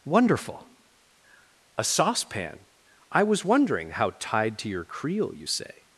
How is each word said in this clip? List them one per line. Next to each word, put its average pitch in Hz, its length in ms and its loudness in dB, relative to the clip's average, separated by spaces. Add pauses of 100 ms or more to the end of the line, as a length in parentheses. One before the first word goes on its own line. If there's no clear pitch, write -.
"Wonderful! 185 640 2 (1080)
A 110 60 -2
saucepan! 107 760 0 (500)
I 170 100 4
was 208 240 2
wondering 170 460 2
how 92 260 0
tied 110 420 -2
to 110 100 -6
your 90 160 -4
creel, - 500 -4
you 76 120 -12
say?" - 420 -8 (100)